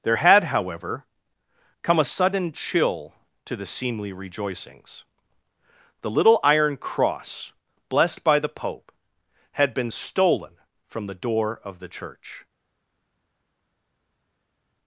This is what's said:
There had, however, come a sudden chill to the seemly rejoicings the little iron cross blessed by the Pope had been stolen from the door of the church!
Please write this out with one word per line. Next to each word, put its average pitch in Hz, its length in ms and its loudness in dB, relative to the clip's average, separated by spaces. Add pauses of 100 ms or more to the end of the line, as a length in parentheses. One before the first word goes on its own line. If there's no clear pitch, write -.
There 113 140 2
had, 180 300 6
however, 98 580 -4 (760)
come 170 180 4
a 147 40 4
sudden 185 480 0
chill 95 640 -2 (320)
to 123 100 -4
the 98 100 -8
seemly 110 460 -6
rejoicings 92 920 -10 (1000)
the 110 80 -4
little 180 320 6
iron 147 360 2
cross - 760 -4 (380)
blessed 156 340 0
by 147 160 4
the 147 80 -4
Pope - 420 -8 (640)
had 139 200 2
been 120 180 -2
stolen 123 640 0 (320)
from 107 220 -8
the 95 80 -8
door 110 480 -2
of 92 160 -12
the 90 80 -12
church! - 580 -14 (2500)